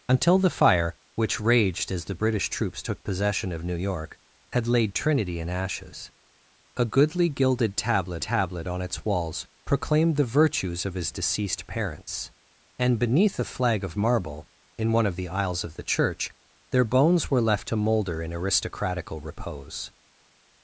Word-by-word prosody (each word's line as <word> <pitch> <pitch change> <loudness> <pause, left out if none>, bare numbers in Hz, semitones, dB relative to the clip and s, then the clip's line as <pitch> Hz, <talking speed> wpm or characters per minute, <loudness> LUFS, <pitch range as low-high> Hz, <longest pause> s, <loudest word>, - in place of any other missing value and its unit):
Until 155 +9 +5
the 190 -1 +4
fire, 85 - +4 0.2
which 110 -4 0
raged 105 -6 +3
as 90 -3 -3
the 100 - -5
British 110 +2 0
troops - - -3
took - - -6
possession 100 -1 -1
of 80 -1 -6
New 90 0 -3
York, 90 -3 -5 0.3
had 120 -2 0
laid 115 -4 +2
Trinity 105 - 0
in 85 +1 -5
ashes, 90 +1 -5 0.7
a 120 - +3
goodly 155 +9 +3
gilded 130 -7 +1
tablet 95 -7 0
tablet 95 -7 -1
on 90 0 -3
its 90 0 -5
walls 90 -7 -2 0.2
proclaimed 155 +2 +2
the 145 - +4
virtues 115 - +2
of 95 -2 -4
his 90 -4 -2
deceased 100 -3 -1
parents, - - -5 0.5
and 125 -2 +3
beneath 140 - +3
a 125 - +1
flag 115 -5 0
of 95 0 -6
marble, 95 -9 0 0.3
in 115 0 0
one 115 -1 +3
of 95 - -2
the 90 0 -5
aisles 90 -1 -1
of 80 - -9
the - - -9
church, - - 0 0.4
their 125 -1 +4
bones 145 +10 +4
were 130 -3 +4
left 105 -3 +1
to 115 - -1
molder 105 -6 0
in 80 +1 -6
aristocratical 90 -2 -1
repose. 75 0 -9
105 Hz, 165 wpm, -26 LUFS, 90-125 Hz, 0.7 s, Until